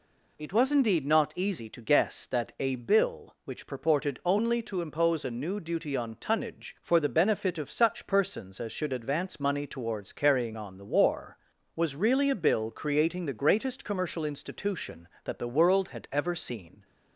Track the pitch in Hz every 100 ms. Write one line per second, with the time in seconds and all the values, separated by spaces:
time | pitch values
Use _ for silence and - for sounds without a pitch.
0 | _ _ _ _ 151 202 262 294 226 175
1 | 139 156 147 180 196 175 113 - 113 147
2 | 101 - - 123 120 - 135 127 117 214
3 | 120 80 78 _ - 123 - 135 165 147
4 | 147 127 175 202 233 240 233 185 165 156
5 | 170 165 131 117 151 202 160 165 156 131
6 | 117 110 - 214 104 - - - - 170
7 | 143 123 202 190 185 175 139 - 233 -
8 | - 196 185 - 95 101 113 - 151 127
9 | 117 151 185 - 143 143 143 135 117 110
10 | 98 - 147 131 117 110 104 95 101 170
11 | 156 80 - - _ _ _ - 165 139
12 | 214 269 277 233 147 117 110 - 147 147
13 | 160 180 165 110 139 208 262 - - 190
14 | 185 - 151 143 - - 202 190 - 85
15 | 85 _ - 117 123 127 175 190 190 117
16 | - 143 151 170 - 117 82 - _ _
17 | _